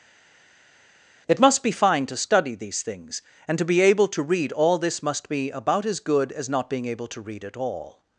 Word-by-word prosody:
It 165 - +3
must 270 +1 +6
be 230 - +1
fine 185 -9 +3
to 130 - -9
study 150 - +2
these 105 -5 -6
things, 90 -4 -9 0.3
and 155 +1 -1
to 175 - -1
be 175 +1 +3
able 200 +1 +6
to 160 - -3
read 155 -2 -1
all 165 +4 +3
this 170 0 -3
must 145 -1 -4
be 140 -2 -3
about 140 +10 -1
as 210 -7 -2
good 145 -3 0
as 145 -4 -8
not 130 -2 -2
being 130 -3 -4
able 120 0 -7
to 115 - -11
read 105 -1 -12
at 100 +3 -13
all. 125 -1 -7
150 Hz, 210 wpm, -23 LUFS, 125-180 Hz, 0.3 s, must